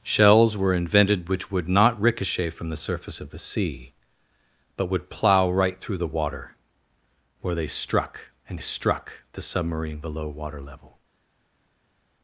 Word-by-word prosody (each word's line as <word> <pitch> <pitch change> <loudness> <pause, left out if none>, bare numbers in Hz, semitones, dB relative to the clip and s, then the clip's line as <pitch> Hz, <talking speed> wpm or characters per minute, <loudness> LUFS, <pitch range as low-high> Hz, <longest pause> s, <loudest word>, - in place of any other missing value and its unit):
Shells 105 +1 +6
were 95 -1 +2
invented 95 +1 +3
which 95 0 -3
would 90 -3 -2
not 105 +4 +5
ricochet 100 -6 +1
from 80 0 -8
the 80 - -5
surface 80 - -4
of - - -11
the - - -13
sea, 60 -1 -2 0.8
but 95 -2 -3
would 90 -1 -3
plow 95 -3 +4
right 95 0 0
through 95 -2 -6
the 85 - -2
water, 75 -2 -5 0.8
where 90 - -3
they 80 -2 -3
struck 70 - -2 0.2
and - - -9
struck - - -2
the - - -8
submarine 80 -3 -3
below 75 -1 -7
water 75 -1 -9
level. 70 0 -17
90 Hz, 145 wpm, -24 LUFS, 80-95 Hz, 0.8 s, Shells